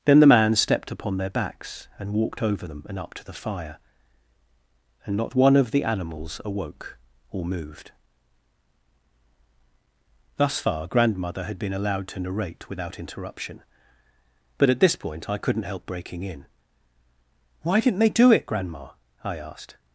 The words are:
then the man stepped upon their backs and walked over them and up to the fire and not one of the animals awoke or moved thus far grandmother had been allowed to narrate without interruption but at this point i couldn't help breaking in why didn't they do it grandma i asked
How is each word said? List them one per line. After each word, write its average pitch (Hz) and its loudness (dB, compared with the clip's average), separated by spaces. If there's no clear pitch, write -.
then 147 10
the 151 10
man 110 8
stepped - 0
upon 98 -6
their 95 -4
backs - -8
and 101 -6
walked 107 -2
over 104 -2
them 73 -10
and 95 -8
up - -10
to - -16
the 92 -16
fire 87 -8
and 101 -2
not 117 -4
one 135 6
of 123 2
the 143 0
animals 82 -4
awoke 98 -8
or 90 -4
moved 85 -8
thus 143 0
far 80 -2
grandmother 95 0
had 92 -8
been 98 -4
allowed 98 -4
to - -10
narrate 92 -6
without 87 -8
interruption - -12
but 139 6
at 127 0
this 175 4
point 80 -8
i 101 -2
couldn't 110 -2
help 92 -6
breaking 90 -8
in 82 -8
why 190 2
didn't 208 0
they 220 6
do 240 6
it 165 4
grandma 85 -6
i 92 -4
asked - -14